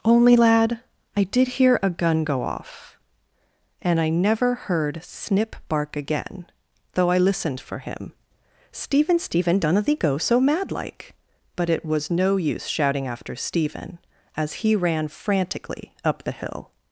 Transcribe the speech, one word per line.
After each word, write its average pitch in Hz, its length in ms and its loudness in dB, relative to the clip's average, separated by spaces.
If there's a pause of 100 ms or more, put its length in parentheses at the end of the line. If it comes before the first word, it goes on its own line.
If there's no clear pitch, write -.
'Only, 240 320 6
lad, 226 460 4 (340)
I 202 80 2
did 254 360 0
hear 254 220 6
a 190 100 2
gun 165 320 0
go 139 180 -2
off; - 560 -8 (840)
and 170 180 2
I 160 80 0
never 214 460 2
heard 156 480 -4
Snip - 520 -4 (140)
bark 151 260 -2
again, 147 520 -6 (460)
though 180 180 2
I 180 80 2
listened 180 400 0
for - 200 -10
him. - 340 -10 (580)
Stephen, 302 480 0
Stephen, 175 400 0
dunna 180 240 2
thee 294 120 0
go 147 220 0
so 240 240 0
mad 302 300 0
like!' - 420 -10 (420)
But 175 140 -2
it 160 160 0
was 156 240 -2
no 190 280 0
use 156 280 -4
shouting 139 400 -2
after 123 300 -8
Stephen, - 640 -4 (360)
as 156 300 -6
he 214 100 4
ran 165 320 0
frantically - 840 -4 (100)
up 156 180 -2
the 135 100 -4
hill. - 380 -10 (220)